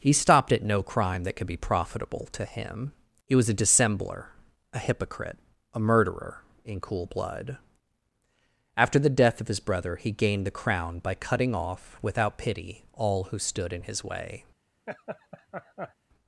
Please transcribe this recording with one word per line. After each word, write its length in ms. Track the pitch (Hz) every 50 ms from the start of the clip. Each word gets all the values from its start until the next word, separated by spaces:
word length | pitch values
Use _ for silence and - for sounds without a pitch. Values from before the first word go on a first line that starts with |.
He 120 | - 139 147
stopped 380 | - - - 165 139 - -
at 120 | 127 110 101
no 180 | 104 104 101
crime 440 | 95 - - 120 101 92 92 92 87
that 100 | 92 -
could 100 | - 92
be 120 | 87 85
profitable 680 | - - - 107 87 82 - - 113 - - - - - -
to 120 | - - 104
him; 500 | - - 110 107 - - 101 127 143 - _ _ _ _ _ _
he 80 | _ 131
was 140 | 131 117 113
a 100 | 107 101
dissembler, 720 | 110 - - - 123 107 107 92 98 92 - 92 - - - - - _ _ _ _ _ -
a 60 | 123
hypocrite, 580 | - - 120 - - - - - - - - _ _ _ _ _ _ _ -
a 40 | 117
murderer 640 | 110 107 113 113 104 92 87 - - - - - _ _ _ _ _
in 140 | 117 104 92
cool 260 | - - 110 90 87
blood. 540 | - - - 95 - - - - 127 131 - _ _ _ _ _ _ _ _ _ _ _ _ _ _ _ _ _ _ _ _ _ _ _
After 220 | - 120 - -
the 140 | 143 143 151
death 280 | 131 - 127 117 - -
of 80 | 113
his 120 | - 107 -
brother 380 | - - 95 90 - 90 85
he 120 | - - 113
gained 380 | 104 - 113 104 104 101 95
the 120 | 98 - -
crown 380 | - 117 101 90 85 85 85
by 160 | 87 - 95 95
cutting 400 | - - - 131 - 127 127 113
off, 460 | 90 82 90 92 - - - - -
without 380 | - 104 - 120 110 104 - -
pity, 440 | - 120 98 90 90 92 107 - _ _ _
all 320 | - 113 104 98 95 95
who 120 | - -
stood 340 | 98 - - - - 113 -
in 120 | 90 87 -
his 200 | - 104 - -
way. 420 | - 92 90 82 82 - - - _ _ _ _ _ _ _ _ - - - _ - - _ _ _ - - _ _ - 175 _ _ _ - 180 - _ _ _ _ _ _ _